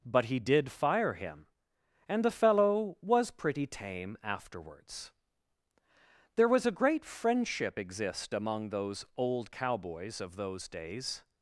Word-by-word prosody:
But 125 0 +4
he 130 +2 -1
did 135 +3 +4
fire 210 +9 +2
him, 75 -6 -11 0.6
and 215 +4 0
the 235 - +5
fellow 205 -3 +5
was 240 +5 +4
pretty 145 -2 -2
tame 100 -2 -9
afterwards. 100 -3 -9 1.2
There 230 +1 +7
was 255 0 +5
a 240 - +4
great 275 - +3
friendship 235 - 0
exist 95 -3 -5
among 110 0 -3
those 100 -1 -4
old 125 -3 -1
cowboys 110 -6 -5
of 90 -1 -9
those 95 -3 -6
days. 125 +12 -7
125 Hz, 130 wpm, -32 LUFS, -, 1.2 s, There